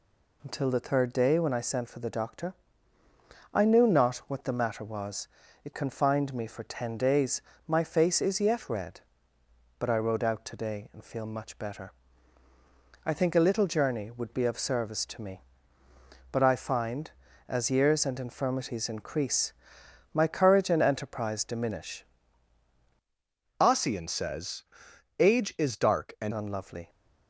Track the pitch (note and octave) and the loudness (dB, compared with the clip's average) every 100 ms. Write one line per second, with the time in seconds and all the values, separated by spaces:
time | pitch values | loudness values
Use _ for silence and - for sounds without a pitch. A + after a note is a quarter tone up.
0 | _ _ _ _ C3+ - C3+ B2 - C3+ | _ _ _ _ -16 -4 0 0 0 0
1 | B2 B2+ B2+ E3 D#3+ A#2+ - B2+ A#2+ B2 | 0 2 2 2 0 -2 -4 -4 -6 -8
2 | A#2+ A#2 A2+ - F3 - _ _ _ _ | -6 -4 -6 -6 -10 -10 _ _ _ _
3 | _ _ _ - - - G#3+ A3+ A#3+ D#3 | _ _ _ -20 -2 2 6 6 6 6
4 | B2 - - C#3 - B2 A2+ - G#2+ G#2+ | 4 0 -8 -6 -4 -2 -2 -4 -8 -6
5 | G2+ G2+ - _ - _ D3+ - C#3 - | -6 -8 -12 _ -20 _ -14 -6 -6 0
6 | C#3 C#3+ C#3 B2+ A2+ - A2 - A#2+ A2+ | 2 2 0 -4 -8 -10 -12 -8 -6 0
7 | C3 C#3+ B2+ - _ - - D#3+ D#3+ E3 | 2 2 0 -4 _ -20 -2 -2 0 2
8 | E3+ F3 D#3 F#3 G#3 A#3 - A2 F2 - | 2 2 -2 0 0 0 -4 -6 -6 -12
9 | _ _ _ _ _ _ _ _ A#2+ A2+ | _ _ _ _ _ _ _ _ -2 0
10 | A2+ A2 A2+ A2 - - A2 G#2 - A2 | 0 0 0 -2 -8 -8 -6 -8 -10 -18
11 | - A#2 A2 A2 G#2+ - G#2+ G2+ G2 _ | -12 -10 -8 -8 -10 -10 -10 -8 -14 _
12 | _ _ _ _ _ _ _ _ _ - | _ _ _ _ _ _ _ _ _ -8
13 | - D3+ F3+ E3 E3 G3+ F#3+ D#3+ C3+ A#2 | -4 0 2 4 4 4 0 2 0 0
14 | G#2 A#2+ A#2 - A#2+ A#2 - B2 G#2+ G#2+ | -8 -8 -6 0 0 -2 -2 -2 -2 -6
15 | - - G2+ F#2+ _ _ _ _ _ - | -8 -8 -10 -12 _ _ _ _ _ -20
16 | - - - C3+ C3 B2+ - B2+ A2+ B2+ | -20 -20 -4 2 4 2 0 -2 -2 -6
17 | D#3 _ _ - - B2 A#2 C3 C#3+ D#3 | -10 _ _ -20 -6 -4 0 4 4 2
18 | C#3+ C3 B2 - C3 C3 - A#2 - A2 | 0 -4 -8 -4 -2 -2 -4 -6 -6 -8
19 | - D#3 C3+ - - _ - - - - | -6 -4 -2 -2 -4 _ -20 -20 -20 -20
20 | _ D#3 D#3 - F#3+ G3 F#3 E3 C3 C3+ | _ 0 0 6 6 6 4 4 4 2
21 | C3+ - A2 G#2+ - A#2 A#2 F2+ - - | -6 -6 -4 -4 -6 -4 -4 -4 -10 -16
22 | _ _ _ _ _ _ _ _ _ _ | _ _ _ _ _ _ _ _ _ _
23 | _ _ _ _ _ _ G#3 B3+ D3+ G2 | _ _ _ _ _ _ 4 4 -2 -4
24 | - - E2 D2 F#2 - _ - - - | -6 -6 -6 -6 -8 -12 _ -20 -20 -20
25 | _ - F3 B3 G#3 - D3 A2 A2+ F2 | _ 2 4 4 -2 -2 -4 2 2 2
26 | - - G#2+ A2 G#2 G2 - F#2 E2+ _ | -4 -8 -6 -6 -6 -8 -8 -14 -14 _
27 | _ _ | _ _